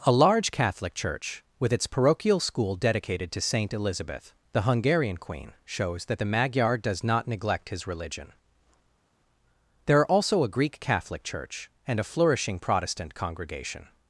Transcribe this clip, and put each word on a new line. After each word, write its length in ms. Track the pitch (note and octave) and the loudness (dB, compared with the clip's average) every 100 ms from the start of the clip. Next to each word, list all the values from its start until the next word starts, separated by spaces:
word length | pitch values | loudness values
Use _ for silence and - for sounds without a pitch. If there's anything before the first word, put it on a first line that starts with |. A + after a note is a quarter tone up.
A 160 | - B2 | 4 6
large 300 | E3 A3+ - | 6 6 0
Catholic 460 | - D#3 - F2+ | 0 -2 0 -8
church, 480 | - F2+ D2 - - _ _ | -4 -4 -4 -8 -12 _ _
with 140 | B2 | 0
its 120 | A#2+ | 0
parochial 540 | - - C3 D#3 G#3+ F#3+ | -2 4 4 4 2 2
school 380 | - - G2+ F#2 | 0 -2 -2 0
dedicated 560 | A#2 G#2+ - F2+ F2+ | 0 0 -2 -4 -4
to 80 | F#2+ | -4
Saint 320 | - A#2+ G#2 | -2 0 -2
Elizabeth, 580 | G#2+ G#2 F2+ D2+ C2+ - _ _ | -2 -4 -4 -8 -10 -14 _ _
the 80 | A#2+ | 0
Hungarian 560 | G2+ A#2 B2 E3+ B2 F2 | 2 2 2 2 0 -4
queen, 340 | - D#2+ A#1+ - | -10 -12 -12 -18
shows 400 | - - F#2 F2 | -12 -4 -4 -4
that 160 | - A2 | -4 -2
the 80 | G#2 | 0
Magyar 500 | A2 C3 B2 A#2 B2 | 0 0 2 2 2
does 260 | A2 F#2 | -2 -2
not 240 | A2+ A2+ A#2+ | 0 0 0
neglect 440 | G#2+ G#2 G2 - | -4 -2 -4 -4
his 160 | F#2 - | -8 -6
religion. 480 | E2+ E2+ - C#2+ _ _ _ _ _ _ _ _ _ _ _ _ _ _ _ - | -8 -8 -10 -14 _ _ _ _ _ _ _ _ _ _ _ _ _ _ _ 4
There 100 | D3 | 4
are 140 | D3 | 6
also 320 | F#3+ - G3+ | 4 4 2
a 120 | A#2+ | 2
Greek 240 | B2 D3+ - | 2 0 -2
Catholic 440 | - G2 - E2+ | 0 0 0 -8
church 480 | - E2 C2 - - _ - | -6 -8 -8 -12 -14 _ -4
and 120 | A2 | -2
a 40 | |
flourishing 560 | G2+ D#3+ E3+ C3 - F#2 | -2 2 4 4 -2 -4
Protestant 560 | - G2 E2+ - E2 | 0 0 0 -6 -8
congregation. 720 | - F2 E2 D#2+ C#2+ B1+ - - _ | -6 -6 -6 -8 -8 -10 -12 -16 _